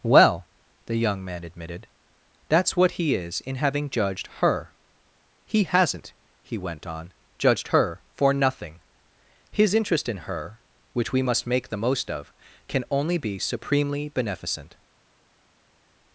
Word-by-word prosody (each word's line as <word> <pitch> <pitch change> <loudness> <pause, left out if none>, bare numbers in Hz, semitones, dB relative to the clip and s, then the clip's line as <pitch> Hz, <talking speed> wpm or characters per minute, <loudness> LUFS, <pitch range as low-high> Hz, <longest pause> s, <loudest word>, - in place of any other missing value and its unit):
"Well," - - +8 0.4
the 115 - -2
young 105 -4 0
man 90 -2 -7
admitted, 85 +1 -11 0.6
"that's 170 +5 +4
what 180 0 +5
he 160 -6 +1
is 85 -1 -2
in 135 0 -6
having 145 +1 0
judged 100 -6 -1
HER. - - +1 0.7
He 215 -2 +2
hasn't," 180 -2 +2 0.3
he 115 - -6
went 85 -4 -7
on, 80 +1 -9 0.3
"judged - - +3
her - - +2
for 140 -1 +4
nothing. 130 - -1 0.7
His 210 -1 +4
interest 205 - +2
in 100 -9 -4
her 110 +8 -7 0.3
which 120 -1 -1
we 130 0 +3
must 125 -2 +1
make 125 +1 0
the 110 - -5
most 125 +5 0
of 75 - -7 0.3
can 130 -2 -2
only 150 +5 +1
be 105 - -4
supremely 145 +6 -1
beneficent." 115 - -4
125 Hz, 140 wpm, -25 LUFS, 95-145 Hz, 0.7 s, Well